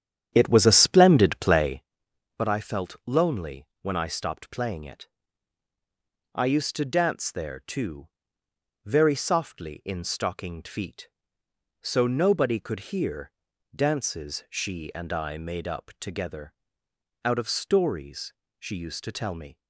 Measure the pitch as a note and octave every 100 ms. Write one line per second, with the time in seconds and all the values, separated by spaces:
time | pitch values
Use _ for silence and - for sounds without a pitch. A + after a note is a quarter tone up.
0 | _ _ _ - - A2+ G#2 G#2 - F#3
1 | F#3 D3 F#2 - - D#2+ D2 C2+ _ _
2 | _ _ _ - A2 G#2 - G#2 F#2 -
3 | - C#3 F3 A2+ D#2 C2+ - _ G2 F2+
4 | E2 - E2+ D#2+ - - A#2+ E2+ D2 -
5 | - _ _ _ _ _ _ _ _ _
6 | _ _ _ - B2+ D3 - - C#3 F3
7 | E3+ - - - D#2 C2 - - G#2 C#2+
8 | C#2+ _ _ _ _ _ _ _ G#2 C#3
9 | D#3 C#3+ - E3 D#3 - D#2 D#2 - F#2
10 | E2+ - G2 - F2+ E2 - - F#2 -
11 | - _ _ _ _ _ _ _ - C3
12 | B2 C3 F#3+ F3 B2+ A2+ - G2+ - G3
13 | A#2 D2 C#2+ _ _ _ _ - C#3+ D3+
14 | - E2 D2 - _ - - F2 D2+ E2+
15 | E2+ E2+ D2+ D#2 E2 F2 E2+ D#2 - -
16 | - F2+ F2 D#2 D2+ _ _ _ _ _
17 | _ _ B2 A#2+ A2+ - - G3 E3+ F2
18 | C#2+ D2+ - _ _ _ - F#2+ E2 -
19 | - - A2 E2+ D2 -